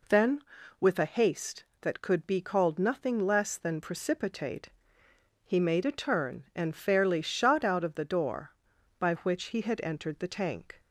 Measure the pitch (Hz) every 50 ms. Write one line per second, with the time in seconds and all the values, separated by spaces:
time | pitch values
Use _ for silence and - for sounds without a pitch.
0 | _ _ 208 208 220 247 285 285 _ _ - - - - - _ - 190 180 -
1 | 156 - - 233 233 185 - - - - - - - _ _ _ - 165 - -
2 | - - 185 170 - - 196 185 185 - - 196 180 170 156 180 185 226 269 -
3 | - 262 240 220 190 190 208 208 208 - - - - 170 165 156 - - 175 -
4 | - - 320 - - 196 - - 151 127 101 - - - _ _ _ _ _ _
5 | _ _ _ _ _ _ _ _ _ _ 196 180 180 170 165 175 190 285 294 -
6 | - 294 240 170 139 127 123 123 139 _ _ - 170 160 160 - - - 196 190
7 | 196 190 175 156 160 - - - 240 254 294 311 277 202 180 180 165 165 151 -
8 | 151 147 185 175 156 127 - - 135 - _ _ _ _ _ _ _ _ _ _
9 | 185 175 170 - - 190 180 175 - - - 226 202 214 233 - - 160 156 151
10 | - 160 151 _ 180 180 - - 196 165 117 85 - _ - _ _ _